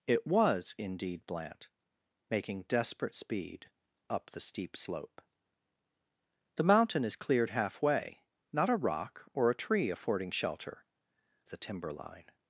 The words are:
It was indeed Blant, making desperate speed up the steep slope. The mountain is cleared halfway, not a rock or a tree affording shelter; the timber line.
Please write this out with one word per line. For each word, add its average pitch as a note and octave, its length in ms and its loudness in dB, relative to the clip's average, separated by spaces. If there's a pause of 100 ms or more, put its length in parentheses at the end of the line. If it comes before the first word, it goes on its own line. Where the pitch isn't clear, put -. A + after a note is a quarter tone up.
It A#2+ 180 2
was D3+ 520 2
indeed F#2 480 -6
Blant, E2 440 -8 (600)
making G2+ 340 -2
desperate - 520 0
speed E2+ 540 -6 (400)
up - 220 -4
the - 80 -10
steep - 360 -6
slope. - 460 -6 (1300)
The D#3 80 0
mountain G3 420 6
is G#2+ 100 0
cleared A#2+ 360 2
halfway, A2+ 720 0 (280)
not D#3 180 2
a B3 80 2
rock F2+ 560 -2
or A#2+ 160 4
a A#2+ 60 2
tree F#3 340 0
affording F#2 420 -2
shelter; - 540 -4 (600)
the - 100 -12
timber E2+ 360 -4
line. D#2+ 340 -12 (240)